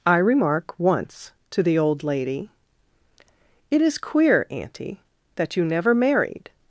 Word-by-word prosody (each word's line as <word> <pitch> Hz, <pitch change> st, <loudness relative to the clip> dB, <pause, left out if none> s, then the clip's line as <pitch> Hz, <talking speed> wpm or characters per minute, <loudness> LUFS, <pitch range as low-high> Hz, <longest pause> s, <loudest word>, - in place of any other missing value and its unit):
I 175 Hz, 0 st, +6 dB
remark 175 Hz, -, +1 dB
once 185 Hz, -, -2 dB, 0.2 s
to 195 Hz, -, 0 dB
the 165 Hz, -2 st, +2 dB
old 150 Hz, -2 st, 0 dB
lady:" 140 Hz, +5 st, -4 dB, 1.2 s
It 300 Hz, +1 st, +3 dB
is 315 Hz, -2 st, +2 dB
queer, 310 Hz, +1 st, +3 dB
Auntie, -, -, -11 dB, 0.4 s
that 170 Hz, +1 st, -4 dB
you 175 Hz, -, +2 dB
never 170 Hz, +9 st, +2 dB
married." 260 Hz, +4 st, 0 dB
175 Hz, 135 wpm, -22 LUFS, 155-250 Hz, 1.2 s, I